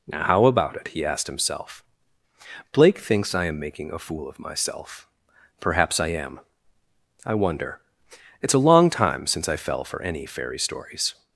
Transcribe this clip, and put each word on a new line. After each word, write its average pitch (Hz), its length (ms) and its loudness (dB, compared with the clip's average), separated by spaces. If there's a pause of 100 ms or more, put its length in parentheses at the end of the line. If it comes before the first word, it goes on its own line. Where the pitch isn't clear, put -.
"Now, 76 160 -6
how 95 220 6
about 110 300 2
it?" - 140 -12
he 76 160 -4
asked 73 220 -4
himself. - 560 -6 (880)
"Blake 170 260 8
thinks - 380 -2
I 90 100 0
am 78 140 -4
making 76 320 -10
a 82 80 -10
fool 78 280 -8
of 67 120 -16
myself. - 680 -10 (520)
Perhaps 87 400 2
I 82 80 0
am. 76 320 -6 (880)
I 110 100 -2
wonder. 80 440 -2 (640)
It's - 140 0
a 139 40 4
long 165 300 8
time 73 380 0
since - 200 -4
I 78 80 0
fell 65 280 -6
for - 180 -10
any 82 240 -6
fairy 64 320 -8
stories. - 560 -6 (220)